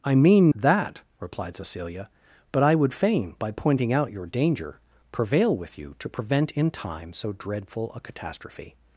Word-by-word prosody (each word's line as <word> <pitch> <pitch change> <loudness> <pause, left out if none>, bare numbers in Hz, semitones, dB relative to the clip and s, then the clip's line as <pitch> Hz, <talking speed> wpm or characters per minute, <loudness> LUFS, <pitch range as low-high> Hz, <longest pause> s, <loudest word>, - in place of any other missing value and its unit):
"I 140 -1 +2
mean 170 +4 +8
that," 105 - +2 0.2
replied - - -9
Cecilia, 90 +2 -7 0.4
"but 135 - +2
I 150 +2 +6
would 140 -5 +2
fain, 200 0 0
by 110 -1 -5
pointing 130 -1 +1
out 145 -3 +1
your 95 -3 -10
danger, 135 - -2 0.3
prevail - - +2
with - - -12
you 70 -2 -13
to - - -8
prevent 140 +5 -1
in 155 +2 +1
time 85 - -10
so 105 +3 -4
dreadful 105 +3 -8
a - - -12
catastrophe." - - -12
125 Hz, 165 wpm, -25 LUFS, 100-150 Hz, 0.4 s, mean